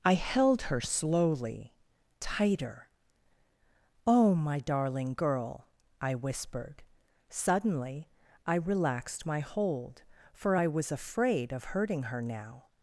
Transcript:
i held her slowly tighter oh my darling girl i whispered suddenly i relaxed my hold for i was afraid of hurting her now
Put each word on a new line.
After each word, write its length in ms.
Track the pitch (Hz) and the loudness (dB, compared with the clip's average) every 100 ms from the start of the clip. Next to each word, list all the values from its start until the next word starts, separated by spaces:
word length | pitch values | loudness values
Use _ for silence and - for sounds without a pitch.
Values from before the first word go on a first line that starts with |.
i 120 | 185 | 4
held 480 | 185 - 254 262 254 | 4 2 4 4 4
her 180 | - 127 | 0 -2
slowly 920 | - - 156 170 165 147 117 110 110 _ _ _ _ _ | -2 -2 2 4 4 2 -4 -8 -14 _ _ _ _ _
tighter 720 | - - 208 202 120 - - _ _ _ _ _ _ _ _ _ _ _ - | -6 0 2 2 -4 -10 -20 _ _ _ _ _ _ _ _ _ _ _ 4
oh 260 | 240 220 | 6 8
my 240 | 175 151 143 | 6 2 -2
darling 540 | 127 139 135 131 131 | 0 0 0 0 -4
girl 540 | 127 156 131 117 - - _ _ _ | 0 0 0 -2 -10 -18 _ _ _
i 140 | 135 | -4
whispered 640 | 127 135 131 - 123 127 - - _ _ _ _ | -2 -4 -6 -6 -8 -10 -16 -20 _ _ _ _
suddenly 800 | - - 190 220 156 127 139 160 _ _ _ - | -4 2 2 2 -2 -4 -10 -14 _ _ _ -2
i 80 | |
relaxed 720 | 175 170 196 156 120 - - 160 | 0 0 0 0 0 -6 -8 -4
my 140 | 151 | -4
hold 600 | 143 - 202 135 123 - - - - | -4 -2 -2 -2 -8 -16 -20 -20 -20
for 240 | - 202 | -6 0
i 140 | 185 170 | 2 2
was 240 | 156 151 | 0 -2
afraid 580 | 147 - - 254 180 120 | -6 -6 0 0 0 -2
of 240 | 127 - | -8 -6
hurting 280 | 190 214 165 | -4 -2 -4
her 180 | 117 123 | -4 -6
now 480 | 117 110 107 123 _ _ | -6 -8 -12 -18 _ _